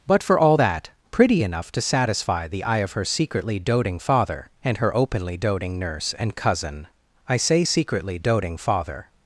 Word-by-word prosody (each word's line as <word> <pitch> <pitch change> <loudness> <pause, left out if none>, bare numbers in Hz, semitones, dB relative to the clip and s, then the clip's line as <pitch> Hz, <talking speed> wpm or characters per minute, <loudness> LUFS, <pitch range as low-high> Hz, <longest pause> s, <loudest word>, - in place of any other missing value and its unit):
But 195 +2 +4
for 190 -2 +4
all 155 -1 +7
that, 100 - +1 0.2
pretty 240 -5 +5
enough 85 -4 -5
to - - -2
satisfy 110 - 0
the 95 +1 -7
eye 115 -1 +1
of 100 -3 -2
her 100 - -3
secretly 115 - -1
doting 100 -2 -1
father, - - 0
and - - -1
her - - 0
openly 90 -9 -1
doting 90 -1 -3
nurse 80 -5 -4
and - - -4
cousin. 75 -2 -2 0.4
I 125 - +2
say 165 +8 +3
secretly 120 - -1
doting 90 -4 -1
father. - - -3
100 Hz, 175 wpm, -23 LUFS, 90-135 Hz, 0.4 s, all